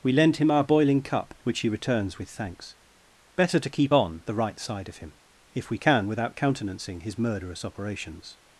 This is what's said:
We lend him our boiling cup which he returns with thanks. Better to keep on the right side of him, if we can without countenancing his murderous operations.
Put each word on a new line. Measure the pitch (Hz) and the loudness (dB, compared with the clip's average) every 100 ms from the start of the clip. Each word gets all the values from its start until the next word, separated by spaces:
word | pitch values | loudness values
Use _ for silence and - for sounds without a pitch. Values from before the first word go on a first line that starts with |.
We | 131 | 4
lend | 131 160 147 | 6 6 6
him | 151 | 4
our | 147 | 4
boiling | 139 151 139 139 | 4 4 6 4
cup | 139 123 - - | 2 -4 -4 -6
which | 123 113 | -4 0
he | 117 | -2
returns | 107 - 117 98 - | -2 0 0 -2 -6
with | 95 | -14
thanks. | - 101 87 - - _ _ _ _ _ - | -8 -8 -10 -18 -20 _ _ _ _ _ 0
Better | 175 165 | 2 2
to | 135 | -2
keep | - 143 | 0 4
on | 143 92 82 - | 4 2 -4 -6
the | |
right | 107 107 90 | -2 -2 -4
side | - 104 92 | -10 -8 -10
of | - | -14
him, | 82 - _ _ _ | -18 -18 _ _ _
if | 131 - | -10 -6
we | 113 | 2
can | - 131 98 | 4 4 2
without | 110 120 - | -2 -4 -2
countenancing | 139 131 101 92 - 87 | -2 0 -4 -8 -10 -8
his | 107 98 | -8 -2
murderous | 117 101 90 85 | -2 -2 -6 -10
operations. | 98 - 101 98 - 82 - - _ | -10 -8 -8 -8 -10 -14 -18 -20 _